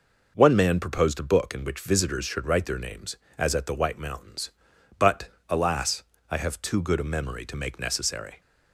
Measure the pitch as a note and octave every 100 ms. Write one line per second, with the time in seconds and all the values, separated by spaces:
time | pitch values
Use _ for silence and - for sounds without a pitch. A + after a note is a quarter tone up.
0 | _ _ _ - D3 A2+ F#2 F2 F2 -
1 | D#2+ C#2+ D2 F#2+ - C#2 C2+ C#2 - G2
2 | E2+ C2+ C2 - D2+ F2 E2 B1+ A#1+ G1+
3 | - - _ - D#2 D#2 C#2 C#2 D#2 -
4 | D2+ C2+ - - - _ _ _ _ -
5 | G2 - - _ - E2 E2+ D#2 - -
6 | _ _ _ D#2 D#2+ - - G#2 E2+ E2
7 | D2 D#2+ C2+ A#1+ B1 C#2+ C2+ - B1 -
8 | A#1 A1 G#1 - _ _ _